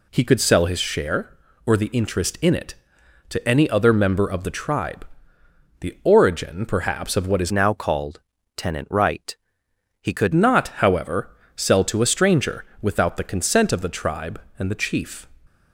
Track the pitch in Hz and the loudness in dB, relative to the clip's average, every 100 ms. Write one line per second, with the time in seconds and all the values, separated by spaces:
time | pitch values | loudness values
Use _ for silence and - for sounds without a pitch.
0 | _ - 123 123 - 98 87 87 - - | _ -2 2 2 6 4 4 -2 -4 -6
1 | 73 101 - - _ _ - 107 107 123 | -4 -6 -6 -20 _ _ 0 2 2 -2
2 | 107 - 85 - 170 147 - - _ _ | -2 -2 -4 0 0 0 -4 -20 _ _
3 | _ _ _ - - 120 156 107 117 110 | _ _ _ -6 0 2 2 4 4 4
4 | 98 95 95 92 92 - - 143 78 - | 2 2 0 -2 -6 -8 -6 -4 -6 -10
5 | - - - _ _ _ _ _ 92 - | -16 -20 -20 _ _ _ _ _ -10 -4
6 | - 214 123 82 - 82 110 95 95 73 | 4 6 6 0 -10 -8 -4 -2 -2 -6
7 | 90 104 92 98 87 101 101 107 - 76 | -4 -4 0 -2 0 2 2 0 -2 -2
8 | 73 - _ _ _ - 92 78 65 101 | -4 -12 _ _ _ -8 -6 -6 -2 0
9 | 95 78 - - _ _ _ _ _ _ | 0 -2 -12 -18 _ _ _ _ _ _
10 | - 90 104 160 226 226 - - 104 87 | -6 0 2 4 4 2 -2 0 2 2
11 | 71 90 - - _ - - 95 92 107 | -2 -6 -8 -20 _ -8 2 2 2 0
12 | 120 - 190 165 - - - - 104 - | 0 2 2 2 0 -8 -16 -6 -4 0
13 | 87 - 87 95 - 226 220 92 90 - | -2 -2 -6 -4 0 0 2 -2 -4 -6
14 | 87 78 80 - - - 95 107 - 113 | -6 -6 -10 -12 -16 -8 -6 -4 -4 -4
15 | 87 - - - - _ _ | -6 -14 -20 -20 -20 _ _